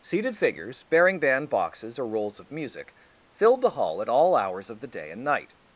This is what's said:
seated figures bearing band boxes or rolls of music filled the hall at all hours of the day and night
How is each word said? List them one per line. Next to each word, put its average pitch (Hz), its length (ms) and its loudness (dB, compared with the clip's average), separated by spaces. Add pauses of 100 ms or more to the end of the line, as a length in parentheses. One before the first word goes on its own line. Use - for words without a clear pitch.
seated 214 320 -2
figures 110 460 -4
bearing 180 380 4
band 139 300 0
boxes 110 500 -2
or 127 80 -4
rolls 107 320 -4
of 90 100 -20
music 131 460 -12 (340)
filled 247 320 4
the 233 160 0
hall 90 240 -2
at 110 80 -2
all 156 260 4
hours 98 360 -2
of 107 80 -14
the 135 80 -12
day 80 240 -12
and 104 120 -12
night 135 320 -2 (200)